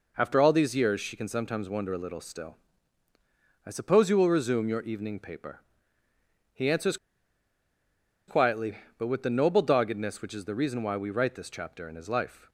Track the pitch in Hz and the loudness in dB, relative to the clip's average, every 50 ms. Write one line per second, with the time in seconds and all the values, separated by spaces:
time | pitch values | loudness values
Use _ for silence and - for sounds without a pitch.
0 | _ _ _ - 120 - - 135 139 156 156 160 151 127 117 135 123 107 101 101 | _ _ _ -2 -2 2 4 6 6 6 6 6 2 2 2 2 2 2 2 0
1 | - - - - 113 101 - 117 113 110 117 107 101 92 101 104 101 92 92 87 | -4 -8 -8 -8 -8 -4 -4 -6 -4 -4 -4 -6 -4 -4 -4 -4 -2 -4 -4 -4
2 | 90 90 87 80 - - - - 80 78 - _ _ _ _ _ _ _ _ _ | -6 -8 -8 -10 -12 -12 -12 -10 -12 -12 -14 _ _ _ _ _ _ _ _ _
3 | _ _ _ _ _ _ _ _ _ _ _ _ _ 101 101 - - - 175 214 | _ _ _ _ _ _ _ _ _ _ _ _ _ -12 -12 -12 0 6 6 6
4 | 220 175 208 196 185 175 170 160 123 117 127 117 110 110 110 113 110 117 113 101 | 6 6 4 4 6 4 4 2 2 2 0 0 0 0 -2 -4 -4 -6 -6 -6
5 | 104 107 104 98 - - 82 - - 73 67 - _ _ _ _ _ _ _ _ | -6 -8 -8 -10 -10 -12 -14 -12 -12 -14 -16 -16 _ _ _ _ _ _ _ _
6 | _ _ _ _ _ _ _ _ _ _ _ - 131 135 156 160 - - - - | _ _ _ _ _ _ _ _ _ _ _ -4 -2 -2 -2 0 0 -2 -4 -4
7 | _ _ _ _ _ _ _ _ _ _ _ _ _ _ _ _ _ _ _ _ | _ _ _ _ _ _ _ _ _ _ _ _ _ _ _ _ _ _ _ _
8 | _ _ _ _ _ - - 156 131 120 110 110 113 110 101 - - - _ _ | _ _ _ _ _ -2 2 4 4 4 2 0 -4 -6 -6 -10 -20 -20 _ _
9 | 113 117 131 - - 127 120 127 143 175 175 208 165 131 143 127 113 107 113 101 | -4 -4 -4 -2 -2 -2 2 2 2 4 4 2 4 4 4 4 4 0 -2 -4
10 | 107 104 - - - 101 110 104 92 104 101 110 147 143 123 123 113 104 101 101 | -4 -6 -6 -8 -12 -10 -10 -10 -8 -6 -4 -2 -2 -2 -2 -2 -2 -2 -2 -2
11 | 101 101 98 117 127 127 - 95 87 - - - 85 82 _ - 85 80 80 82 | -4 -4 0 0 0 0 -2 -6 -14 -12 -10 -10 -10 -10 _ -12 -12 -12 -12 -12
12 | 82 95 117 123 95 - - - - _ | -6 -2 -2 -2 -2 -4 -10 -20 -20 _